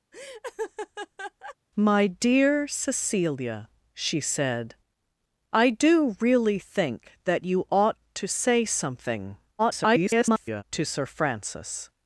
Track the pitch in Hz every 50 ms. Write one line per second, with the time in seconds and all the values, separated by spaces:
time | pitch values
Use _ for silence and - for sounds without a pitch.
0 | _ _ - 415 554 554 523 440 - 480 _ - 440 359 _ - 403 _ _ 415
1 | 403 _ _ - 381 392 _ _ - 807 539 _ _ _ _ 208 208 208 208 202
2 | 202 202 180 _ - 240 247 269 269 277 294 294 294 277 - - - 277 254 -
3 | - - - 196 175 156 143 131 131 117 113 107 113 - _ _ _ _ _ -
4 | - - - 156 - - - - 143 131 120 120 117 117 - _ _ _ _ _
5 | _ _ _ _ _ _ _ _ _ _ - 220 233 262 226 - 294 311 339 330
6 | 302 254 196 - 226 240 254 247 226 214 208 185 - - - 208 180 135 113 -
7 | _ - _ _ _ - 175 - - 180 185 185 - _ 185 196 208 220 - _
8 | _ _ _ - - 185 - - - 254 240 233 233 - - - - 139 127 -
9 | - 123 117 104 95 95 98 - _ _ _ - 214 233 - - - 214 233 202
10 | 175 196 233 226 240 - 220 - _ - 107 104 101 _ - - 156 - - 151
11 | 135 - - - 160 143 120 104 - - - - - - - - - - _ _
12 | _